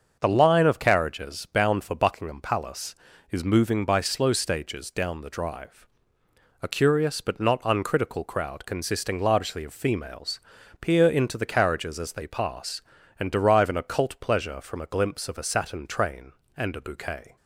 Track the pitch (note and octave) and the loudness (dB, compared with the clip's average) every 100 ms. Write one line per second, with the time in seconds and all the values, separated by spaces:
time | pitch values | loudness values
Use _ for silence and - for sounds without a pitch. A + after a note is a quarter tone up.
0 | _ _ G2+ G#2+ D#3+ E3 D#3+ - A#2+ F#2+ | _ _ 2 6 6 6 4 4 4 4
1 | D#2 - C#2 C#2+ - G#2+ G#2 G2+ - D#2+ | 2 -6 -12 -12 -2 2 2 2 -2 2
2 | G2 - E2 D2 - G#2+ C#2 C#2 - - | 2 2 -12 -10 -4 -4 -4 -12 -14 -14
3 | - - _ F#2+ F2 A2 A2 G#2+ G2 G2 | -20 -20 _ -4 4 4 4 0 2 0
4 | - - C3 A#2+ - E2 C#2+ C#2 - - | 0 0 2 2 -2 -4 -4 -12 -8 -4
5 | F2+ E2 C#2+ - E2+ C2+ B1 _ _ _ | -4 -6 -8 -6 -6 -6 -14 _ _ _
6 | _ _ _ _ _ _ - - C#3 D3+ | _ _ _ _ _ _ -8 2 2 2
7 | D3+ - - G2+ A2 B2+ A2+ G#2+ G2 D3+ | -2 -4 -6 0 0 2 2 0 2 0
8 | - F2+ D#2 - D2+ C2+ - F#2 E2+ G2+ | 0 -4 -6 -6 -6 -10 -8 -6 -2 -4
9 | - F#2 G#2 G#2+ F2+ F2+ D2+ - C#3 G2+ | -2 0 4 2 0 -8 -12 -4 -2 -2
10 | C2+ C2 - - _ - - - - E3+ | -4 -12 -10 -10 _ -20 -20 -8 0 4
11 | E3 D3+ B2+ A2+ A2 B2 F#2+ D#2+ E2+ D#2 | 6 4 0 -2 0 2 2 2 -4 -6
12 | E2 - D#2+ - G#2+ B1+ - - _ - | -8 -8 -10 -4 -6 -6 -10 -12 _ -20
13 | _ _ F#2+ G2+ G2+ G#2+ G2 F2 - - | _ _ -2 2 6 6 6 0 -2 -2
14 | C3+ - - G#2 E2+ C#2 - F2+ D#2 F#2+ | -2 -4 0 0 0 -10 -10 -10 -6 -2
15 | G2+ - - - - A2+ - F2+ C#2+ - | -2 -2 -10 -8 -4 -2 -4 -10 -6 -2
16 | F#2+ B1+ C2 _ _ - G#2+ D2+ - D2 | -2 -4 -18 _ _ -6 -6 -6 -10 -10
17 | - C#2+ - _ | -8 -10 -12 _